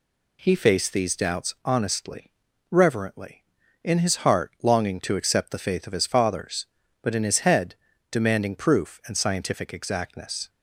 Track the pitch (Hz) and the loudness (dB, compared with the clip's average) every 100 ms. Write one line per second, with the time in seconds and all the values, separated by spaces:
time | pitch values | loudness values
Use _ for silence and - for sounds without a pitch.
0 | _ _ _ _ - 185 113 95 - 101 | _ _ _ _ 0 4 4 4 2 -2
1 | 90 - 92 87 - - - 127 101 - | -2 -2 -2 -2 -6 -8 -2 0 0 -4
2 | - - _ _ _ _ _ 170 180 120 | -8 -16 _ _ _ _ _ 4 4 2
3 | 95 - 98 - _ _ _ _ - 170 | -10 -12 -16 -18 _ _ _ _ -2 0
4 | 175 - 139 98 76 _ 117 117 104 92 | 2 2 2 2 0 _ 2 2 2 -4
5 | - 95 - 104 - - - 90 - 92 | -4 -2 0 -2 -2 -8 -4 -6 -6 -6
6 | - 127 113 90 - - - _ _ _ | 0 2 2 -2 -10 -12 -12 _ _ _
7 | 117 113 107 - 180 139 90 - _ _ | -4 -2 -2 2 2 2 0 -12 _ _
8 | _ 117 113 110 101 98 - 127 78 - | _ 0 2 2 0 -2 2 2 2 -12
9 | - 107 107 95 - - 95 87 - 95 | -8 -4 -2 -2 -4 -6 -8 -10 -6 -6
10 | 87 - - - - _ | -6 -12 -12 -12 -12 _